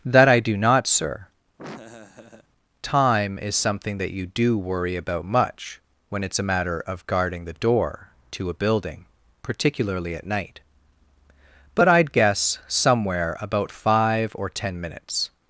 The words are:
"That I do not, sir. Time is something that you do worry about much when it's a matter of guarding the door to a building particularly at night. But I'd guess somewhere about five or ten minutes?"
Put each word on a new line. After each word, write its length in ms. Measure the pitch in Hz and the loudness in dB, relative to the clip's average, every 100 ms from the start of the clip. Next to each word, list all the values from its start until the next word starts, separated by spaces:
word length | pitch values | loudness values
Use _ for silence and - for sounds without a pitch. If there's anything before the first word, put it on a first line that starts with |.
"That 240 | 127 127 135 | 6 8 8
I 120 | 123 | 6
do 180 | 113 101 | 4 2
not, 300 | 113 131 - | 4 2 2
sir. 400 | - 76 - 92 _ _ _ - - 113 117 104 - 110 113 _ _ _ _ | -2 -2 -8 -14 _ _ _ -16 -14 -16 -20 -20 -20 -20 -20 _ _ _ _
Time 560 | - 143 135 110 101 98 | -2 2 4 2 0 -4
is 180 | 104 - | -4 -2
something 420 | 110 104 - 101 | -2 -2 -6 -4
that 120 | 92 | -4
you 140 | 95 92 | -4 -6
do 320 | - 120 110 | 0 0 0
worry 380 | 92 92 90 90 | -2 -2 -2 -4
about 280 | 85 85 | -4 -4
much 560 | 87 123 101 - - - _ _ _ | 0 0 0 -4 -18 -18 _ _ _
when 140 | 101 | -6
it's 160 | 95 - | -4 -4
a 40 | |
matter 360 | 98 92 87 82 - | -2 0 -2 -4 -6
of 180 | 92 - | -10 -4
guarding 400 | 95 90 87 85 | -2 -2 -4 -10
the 80 | |
door 560 | 82 113 120 78 - - _ _ | -2 0 2 0 -6 -20 _ _
to 180 | - 92 | -8 -6
a 40 | |
building 520 | 82 101 110 90 90 - _ _ _ | -2 0 0 -2 -12 -20 _ _ _
particularly 720 | - - 151 - 104 92 85 | -10 -2 -2 0 -2 -2 -6
at 120 | 82 92 | -8 -4
night. 340 | 104 85 - _ _ _ _ _ _ _ _ _ _ _ | -6 -6 -16 _ _ _ _ _ _ _ _ _ _ _
But 140 | - 175 | 2 6
I'd 240 | 170 165 | 6 4
guess 460 | 123 107 101 - - - | 4 2 2 -2 -4 -6
somewhere 680 | - 139 123 101 90 82 78 | 0 2 2 2 0 -2 -4
about 300 | 104 107 101 | -2 -2 -2
five 640 | - 107 110 110 113 110 | -2 2 4 2 0 -2
or 160 | - 98 | -4 -8
ten 300 | - 101 87 | -6 -6 -6
minutes?" 500 | 85 - - - - _ | -10 -12 -8 -6 -6 _